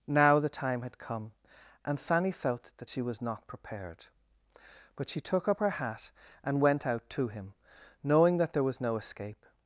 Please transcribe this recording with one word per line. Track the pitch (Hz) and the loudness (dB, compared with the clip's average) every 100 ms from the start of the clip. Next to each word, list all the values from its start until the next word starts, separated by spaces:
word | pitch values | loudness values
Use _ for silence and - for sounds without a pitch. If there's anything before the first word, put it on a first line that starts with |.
| - | 0
Now | 147 147 147 | 6 6 6
the | 147 | 2
time | - 135 123 | -2 -2 -2
had | 120 - | -6 -12
come, | - 113 107 _ _ - - _ | -8 -8 -8 _ _ -20 -20 _
and | - 143 | -4 -4
Fanny | - 170 190 | 0 0 0
felt | 180 139 123 - - | -2 -2 -2 -8 -14
that | - | -8
she | 135 | -4
was | 123 110 | -4 -4
not | 120 107 - | -6 -6 -12
prepared. | 127 - 104 92 82 - _ _ _ _ - - - - | -16 -12 -10 -10 -12 -20 _ _ _ _ -20 -20 -20 -20
But | - - | -8 -6
she | 160 | -6
took | - 185 208 | -2 0 0
up | 196 | 0
her | 208 | 0
hat, | - 127 113 - _ - - | 0 -6 -6 -14 _ -20 -8
and | 139 139 | -2 4
went | 143 143 | 4 4
out | 139 117 _ | 0 -4 _
to | - 123 | -4 -4
him, | 104 98 - _ - - _ | -6 -14 -18 _ -20 -20 _
knowing | 139 151 175 175 | 2 6 6 4
that | 165 | 2
there | 147 | 2
was | 135 123 | 0 0
no | 123 113 | -2 -2
escape. | - - 104 - _ _ | -4 -8 -10 -12 _ _